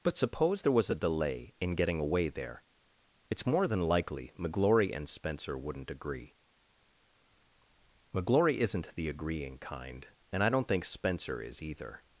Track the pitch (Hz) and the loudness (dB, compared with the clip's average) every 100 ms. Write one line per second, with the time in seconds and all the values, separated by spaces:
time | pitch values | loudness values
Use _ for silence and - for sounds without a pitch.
0 | - - 127 - 165 202 147 120 101 98 | 0 0 -2 2 0 2 4 4 4 0
1 | 87 80 76 64 60 _ 90 87 87 82 | 2 2 0 -2 -10 _ -2 2 2 2
2 | 73 87 80 - 62 58 _ _ _ _ | 2 2 0 -2 -8 -10 _ _ _ _
3 | _ _ _ - - 160 185 104 82 87 | _ _ _ -2 2 2 2 2 4 4
4 | - 69 64 - 87 95 98 113 98 - | 2 -8 -10 -6 -4 2 6 6 4 -2
5 | 73 - 82 73 - 67 71 67 67 69 | -6 -6 -4 -4 -6 -6 -6 -8 -10 -8
6 | 73 67 - _ _ _ _ _ _ _ | -6 -6 -10 _ _ _ _ _ _ _
7 | _ _ _ _ _ _ _ _ _ _ | _ _ _ _ _ _ _ _ _ _
8 | _ 98 90 131 170 135 110 92 - - | _ -4 2 4 4 4 0 0 -4 -4
9 | 80 71 78 80 69 67 - 65 64 65 | -4 -2 -4 -4 -6 -10 -10 -10 -10 -12
10 | - _ _ 95 107 131 123 95 - - | -16 _ _ 0 2 2 2 0 0 -2
11 | 98 87 - 62 57 62 78 76 53 - | -2 -2 -4 -6 -8 -8 -8 -8 -12 -14
12 | _ _ | _ _